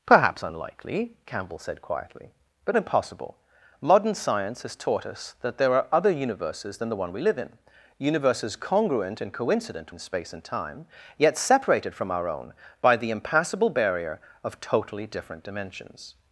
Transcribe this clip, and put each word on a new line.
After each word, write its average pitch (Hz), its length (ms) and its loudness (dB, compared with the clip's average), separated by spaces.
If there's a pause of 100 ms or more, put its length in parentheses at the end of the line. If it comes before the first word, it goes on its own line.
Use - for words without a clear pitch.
"Perhaps 147 340 6
unlikely," 101 720 -6 (140)
Campbell 92 320 -8
said - 240 -10
quietly, - 500 -8 (320)
"but 208 100 0
impossible. 117 600 0 (420)
Modern 202 360 4
science 104 480 -2
has 127 120 -10
taught - 300 -2
us - 340 -12
that 117 200 -4
there 131 140 6
are 131 200 4
other 175 180 4
universes 104 680 -4
than 113 100 -4
the 110 80 -2
one 90 160 -4
we 104 80 -6
live 190 180 0
in, - 180 -10 (400)
universes 135 600 2
congruent 139 640 0
and 101 120 -8
coincident 120 640 -4
in 87 80 -16
space 85 340 -8
and 85 140 -14
time, 104 400 -8 (320)
yet 147 180 6
separated 156 580 2
from 95 160 -4
our 87 200 -2
own 65 240 -8 (260)
by 123 160 6
the 113 140 -4
impassable 165 580 0
barrier 90 540 0 (220)
of - 180 -8
totally 107 440 -2
different 87 380 -10
dimensions. - 720 -12 (160)